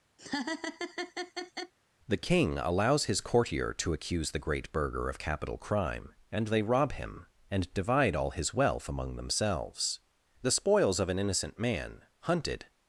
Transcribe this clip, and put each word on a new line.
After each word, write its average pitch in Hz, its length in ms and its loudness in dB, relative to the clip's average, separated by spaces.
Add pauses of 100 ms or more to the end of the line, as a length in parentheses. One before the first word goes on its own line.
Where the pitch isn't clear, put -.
(2000)
The 101 80 4
King 123 420 4
allows 101 460 2
his 104 160 0
courtier 67 540 2
to - 200 0
accuse 78 380 -2
the 80 60 -4
great 73 340 -2
burgher 64 360 -2
of 67 100 -4
capital 71 400 -4
crime, 69 560 -2 (160)
and 107 180 -2
they 110 140 4
rob 123 320 2
him 98 340 -10 (220)
and 95 240 0
divide 110 420 2
all 69 140 0
his 80 240 -4
wealth 104 340 0
among 65 280 -4
themselves. 65 840 -2 (420)
The 127 100 0
spoils 170 480 4
of 92 100 2
an 92 100 2
innocent 98 400 -2
man, 80 420 -4 (200)
hunted 156 460 -2 (220)